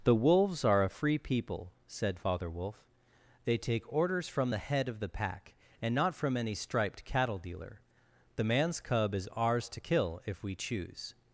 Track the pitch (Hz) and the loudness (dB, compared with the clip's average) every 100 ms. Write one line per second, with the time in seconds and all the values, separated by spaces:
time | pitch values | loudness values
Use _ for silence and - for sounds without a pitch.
0 | - 117 131 180 196 165 117 101 98 - | 6 6 8 6 4 2 4 6 4 0
1 | 147 151 - 127 110 90 87 - _ - | 0 0 0 -2 0 -8 -8 -18 _ -4
2 | 104 92 98 90 87 85 95 - _ _ | -2 0 0 0 -2 -4 -6 -8 _ _
3 | _ _ - - - 117 - 117 - 151 | _ _ -20 -8 -2 -2 0 -2 0 -2
4 | 180 185 165 - 127 110 - 143 127 107 | 0 -2 -2 -2 0 -2 -2 -2 -2 -4
5 | 101 - 101 92 - - - - 113 123 | -6 -4 -4 -6 -14 -20 -20 -6 -2 0
6 | 180 - 143 123 113 101 - 123 104 - | 0 0 -2 0 -2 -6 -2 0 0 -4
7 | - 131 127 98 87 87 90 107 _ _ | -2 0 0 -2 -8 -10 -12 -14 _ _
8 | _ _ _ - 110 123 165 160 - 120 | _ _ _ -2 2 2 2 -2 0 2
9 | 104 98 92 117 117 120 - - - 170 | 2 0 -4 0 2 2 -2 -12 0 2
10 | 92 85 - 95 101 92 - 110 87 90 | 2 -2 -8 -6 -6 -6 -4 -4 -6 -10
11 | - - _ | -16 -16 _